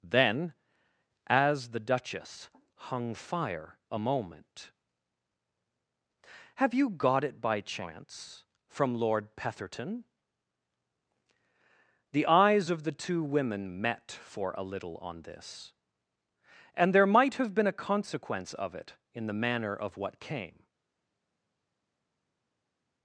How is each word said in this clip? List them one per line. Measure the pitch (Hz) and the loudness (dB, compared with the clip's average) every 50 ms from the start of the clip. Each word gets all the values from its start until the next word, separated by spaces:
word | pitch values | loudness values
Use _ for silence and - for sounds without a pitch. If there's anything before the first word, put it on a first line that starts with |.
| - | -6
Then | 85 117 123 131 110 107 135 175 170 - _ _ _ _ _ _ _ _ _ _ _ _ _ _ | 2 4 6 6 6 4 0 -4 -4 -8 _ _ _ _ _ _ _ _ _ _ _ _ _ _
as | - 120 135 139 147 147 139 120 120 | 2 4 4 4 4 2 0 -6 -8
the | 113 117 | -8 -8
Duchess | 110 117 127 123 - - - 87 - - - - - - _ - _ _ _ _ - | 0 0 0 0 0 -6 -10 -10 -10 -12 -18 -18 -20 -20 _ -20 _ _ _ _ -8
hung | - 131 123 120 117 107 | -6 -4 -4 -4 -4 -6
fire | - - - 180 175 160 113 87 78 78 78 - _ _ _ | -8 -8 -6 -4 -2 -2 -2 -4 -6 -8 -14 -20 _ _ _
a | - | -4
moment: | 110 107 123 143 135 104 85 78 73 - _ _ - - - _ _ _ _ _ _ _ _ _ _ _ _ _ _ _ _ _ _ _ _ _ _ _ _ _ _ _ _ _ _ _ - - - - - _ | -2 0 0 0 0 -2 -6 -12 -18 -20 _ _ -20 -20 -20 _ _ _ _ _ _ _ _ _ _ _ _ _ _ _ _ _ _ _ _ _ _ _ _ _ _ _ _ _ _ _ -20 -20 -20 -20 -20 _
"Have | - 262 247 240 | 0 2 2 4
you | 262 285 254 | 2 2 2
got | 190 139 - 127 131 135 143 | 2 2 4 4 4 4 2
it | 135 113 110 | 0 -4 -2
by | 117 113 110 107 | 0 0 0 0
chance | 98 - - - 95 85 78 87 - _ - - - - - - _ _ _ _ _ _ | -2 -6 -8 -8 -8 -8 -10 -12 -16 _ -16 -16 -16 -18 -18 -20 _ _ _ _ _ _
from | - - 143 127 120 | -2 0 0 0 2
Lord | 117 117 110 110 107 104 107 _ | 0 2 2 2 0 0 -4 _
Petherton?" | - - 120 - - 101 92 - - 117 165 220 247 226 _ _ _ _ _ _ _ _ _ _ _ _ _ _ _ _ _ _ _ _ _ _ _ _ _ _ _ _ _ _ _ _ _ _ _ _ _ _ _ _ _ | -6 -6 -6 -4 -6 -10 -10 -8 -10 -8 -8 -8 -10 -10 _ _ _ _ _ _ _ _ _ _ _ _ _ _ _ _ _ _ _ _ _ _ _ _ _ _ _ _ _ _ _ _ _ _ _ _ _ _ _ _ _
The | - 147 - | 0 0 4
eyes | - 160 175 196 208 208 208 180 151 | 6 8 8 8 8 6 4 2 0
of | 180 160 | -4 -2
the | 147 160 | -2 -6
two | 156 - - - 180 170 | -6 -6 -4 -2 -2 -2
women | 160 143 139 147 135 120 104 101 98 95 90 92 | 0 0 0 0 2 0 -2 -4 -4 -6 -6 -2
met | 107 117 113 - _ - | -2 -2 -2 -2 _ -18
for | - - - - - 104 98 92 - | -18 -16 -18 -14 -6 -4 -4 -4 -4
a | 95 | -4
little | 98 95 98 95 90 87 82 - | -6 -6 -6 -8 -8 -8 -10 -10
on | 90 87 85 85 | -10 -10 -10 -10
this, | 80 85 82 80 - - - - - - _ _ _ _ _ _ _ _ _ _ _ _ _ _ _ _ - - - - _ | -14 -14 -16 -16 -16 -18 -16 -16 -18 -20 _ _ _ _ _ _ _ _ _ _ _ _ _ _ _ _ -20 -20 -20 -10 _
and | - 175 185 | 2 2 6
there | 185 196 196 | 8 6 6
might | 196 202 233 269 277 - | 8 8 8 6 6 2
have | - 262 214 185 | 0 -2 0 2
been | 214 214 | 2 2
a | 196 | 2
consequence | - - - - 202 208 202 - - 147 - - 117 95 92 - | 0 -2 -2 0 0 0 0 -4 -8 -8 -4 -4 -4 -4 -4 -8
of | - - 98 90 85 | -6 -6 -6 -6 -6
it | 82 - - - _ _ _ _ | -10 -14 -14 -20 _ _ _ _
in | 120 110 | -6 -6
the | 110 104 107 | -4 -2 0
manner | 117 120 120 117 113 104 101 | 0 0 0 0 -2 -4 -4
of | - 104 98 - | -4 -6 -6 -4
what | - 98 95 - _ | -6 -6 -6 -6 _
came. | - - 165 127 95 78 - - _ _ _ _ _ _ _ _ _ _ _ _ _ _ _ _ _ _ _ _ _ _ _ _ _ _ _ _ _ _ _ _ _ _ _ _ _ _ _ _ _ _ _ _ _ _ _ _ | -12 -10 -8 -8 -8 -10 -14 -20 _ _ _ _ _ _ _ _ _ _ _ _ _ _ _ _ _ _ _ _ _ _ _ _ _ _ _ _ _ _ _ _ _ _ _ _ _ _ _ _ _ _ _ _ _ _ _ _